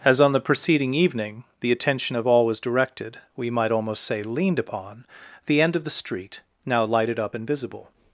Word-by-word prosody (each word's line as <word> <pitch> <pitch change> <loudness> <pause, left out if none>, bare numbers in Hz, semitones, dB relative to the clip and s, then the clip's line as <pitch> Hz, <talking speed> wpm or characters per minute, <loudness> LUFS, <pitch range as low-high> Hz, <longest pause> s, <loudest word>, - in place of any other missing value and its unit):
As 130 0 +6
on 145 -1 +7
the 135 - +1
preceding 145 -2 +3
evening, 120 -9 -1 0.2
the 120 - -1
attention 130 0 0
of 115 - -3
all 120 -1 +6
was 110 -1 -1
directed, 125 -1 -3 0.2
we 120 -1 -5
might 115 -1 0
almost 110 -1 -1
say 105 - 0
leaned 165 - -1
upon, 105 +6 -7 0.4
the 150 0 +3
end 165 +2 +2
of 170 - -2
the 155 - -6
street, 95 -7 -4 0.2
now 120 -3 +1
lighted 115 +1 0
up 110 +1 -4
and 115 -1 -8
visible. 140 -4 -7
120 Hz, 200 wpm, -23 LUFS, 110-140 Hz, 0.4 s, on